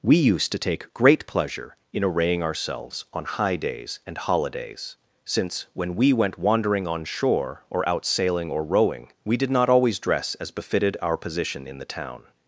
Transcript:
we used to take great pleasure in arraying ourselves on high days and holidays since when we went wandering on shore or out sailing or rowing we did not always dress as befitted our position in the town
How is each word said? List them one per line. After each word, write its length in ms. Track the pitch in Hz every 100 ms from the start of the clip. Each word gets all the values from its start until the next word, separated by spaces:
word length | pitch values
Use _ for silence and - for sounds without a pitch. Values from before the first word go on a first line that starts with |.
we 120 | 107
used 360 | 165 139 87 -
to 60 | 101
take 360 | 92 82 -
great 320 | - 123 156 -
pleasure 500 | 95 76 - 62 - _
in 100 | 104
arraying 380 | 98 82 85 87
ourselves 640 | 82 78 - 62 62 - -
on 120 | 92
high 300 | 78 - 101
days 440 | 87 73 60 60 - -
and 100 | 82
holidays 800 | - 87 69 64 55 55 - - _ _
since 420 | - - 90 - -
when 240 | - 90 90
we 160 | 135
went 260 | 123 101 90
wandering 480 | 92 113 107 101 90
on 160 | 82
shore 640 | 78 - 135 87 67 67 _
or 180 | 90 -
out 180 | 87
sailing 440 | - - 92 87 82
or 140 | 73
rowing 460 | 78 98 107 64 58 _
we 120 | 104 120
did 140 | 131
not 180 | 135 123
always 300 | 127 123 101
dress 360 | - 76 - -
as 140 | 85
befitted 440 | - - 101 101 98
our 140 | 85 82
position 500 | 87 82 80 71 67
in 120 | 67
the 60 |
town 380 | 67 - 67 60 55 _